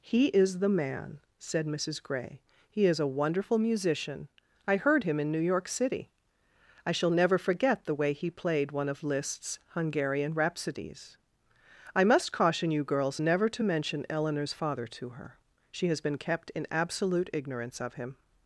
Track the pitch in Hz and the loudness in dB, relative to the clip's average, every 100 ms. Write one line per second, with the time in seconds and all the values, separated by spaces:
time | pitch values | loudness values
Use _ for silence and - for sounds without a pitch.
0 | - 226 277 196 190 180 202 190 139 131 | 2 4 4 4 4 2 2 2 0 -4
1 | - 143 _ _ - 165 156 151 - 151 | -10 -14 _ _ -4 -2 -2 -4 -4 -8
2 | - 135 - 139 _ _ _ 214 190 156 | -6 -6 -6 -16 _ _ _ 2 4 4
3 | 143 135 147 180 202 226 226 220 180 151 | 0 2 0 0 0 2 2 2 0 0
4 | - 139 147 _ _ _ - 196 285 302 | -4 -10 -14 _ _ _ 0 2 4 2
5 | 180 151 147 160 170 185 185 - 254 - | 2 0 0 0 2 0 -2 -2 -2 -2
6 | - _ _ _ _ _ _ - - 170 | -8 _ _ _ _ _ _ -8 -4 0
7 | 175 170 180 185 - 175 262 226 - 147 | 2 4 4 4 2 2 2 0 -2 0
8 | 147 147 175 - 175 156 143 143 143 139 | 0 0 -6 -4 -2 0 0 -2 -4 -4
9 | 147 139 139 - - - _ 175 160 147 | -2 -2 -4 -8 -10 -12 _ -4 -2 -2
10 | 139 139 147 160 160 - - 135 80 - | 0 0 -2 0 0 0 -8 -6 -10 -14
11 | - - _ _ _ _ _ - - 185 | -20 -20 _ _ _ _ _ -20 -4 2
12 | 190 302 - - 180 160 170 151 139 139 | 6 6 4 2 2 2 0 0 0 0
13 | 139 139 156 175 220 - 220 160 151 151 | 0 0 2 4 2 0 0 0 -2 -6
14 | - 156 156 147 147 - 156 131 120 - | -4 -2 0 -2 -4 -4 -4 -4 -8 -10
15 | 123 117 - - _ _ _ - 180 151 | -12 -12 -16 -20 _ _ _ -4 0 0
16 | 151 143 - 165 - 170 - 160 170 - | -2 -4 -2 -4 -4 -8 -4 -2 -2 -2
17 | 190 175 185 156 139 123 120 - 123 - | 0 0 0 -4 -4 -6 -6 -6 -8 -6
18 | 123 135 _ _ | -10 -10 _ _